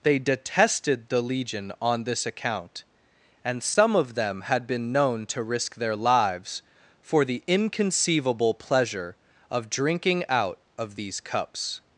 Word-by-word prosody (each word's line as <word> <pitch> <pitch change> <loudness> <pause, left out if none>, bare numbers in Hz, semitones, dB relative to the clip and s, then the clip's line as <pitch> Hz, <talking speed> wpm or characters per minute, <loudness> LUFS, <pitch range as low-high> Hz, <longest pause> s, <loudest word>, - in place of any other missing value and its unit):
They 145 -2 +5
detested 135 - +2
the 125 -1 +2
Legion 120 -5 -4
on 120 0 +1
this 120 0 -1
account, - - -5 0.6
and 125 -1 -3
some 215 - +5
of 125 -10 +2
them 100 -5 -2
had 125 +5 0
been 120 -1 -3
known 125 -5 +2
to 120 - -3
risk 120 +1 -3
their 110 -1 -2
lives 105 -5 +2 0.4
for 155 -3 +3
the 125 -2 -4
inconceivable 175 - +2
pleasure 115 -10 -1 0.3
of 120 -3 -4
drinking 175 - +1
out 130 - +1 0.2
of 110 -3 -8
these 100 -3 -6
cups. - - -4
125 Hz, 140 wpm, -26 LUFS, 115-145 Hz, 0.6 s, They